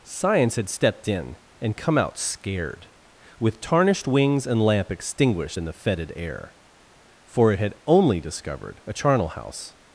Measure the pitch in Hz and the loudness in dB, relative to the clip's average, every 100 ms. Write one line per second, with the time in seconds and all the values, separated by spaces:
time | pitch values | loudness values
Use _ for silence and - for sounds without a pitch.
0 | - - 185 208 120 120 98 - 123 - | -14 -4 0 4 2 0 -6 0 0 0
1 | - 95 64 - _ - 110 - - 147 | -4 -4 -4 -12 _ -6 -6 -2 0 0
2 | 80 - - - 101 95 80 - - _ | 0 -4 -8 -6 -6 -4 -6 -8 -18 _
3 | _ _ - - 113 - - 165 190 190 | _ _ -20 -2 -2 -2 0 2 4 2
4 | - 135 139 143 127 117 107 104 92 92 | 0 2 4 2 0 2 4 2 0 -6
5 | - - 135 90 78 - 82 - - 87 | -8 0 0 2 -4 -6 -8 -4 -4 -2
6 | 80 - 85 58 - - _ _ - - | -6 -8 -8 -10 -14 -20 _ _ -20 -20
7 | - - - - 113 95 104 - - 180 | -20 -20 -6 4 4 4 -2 -4 4 6
8 | 170 87 78 - - 69 50 - - - | 6 2 -2 -10 -10 -10 -12 -14 -12 -2
9 | 147 131 80 - 53 - - - _ | 2 2 0 -6 -12 -14 -16 -20 _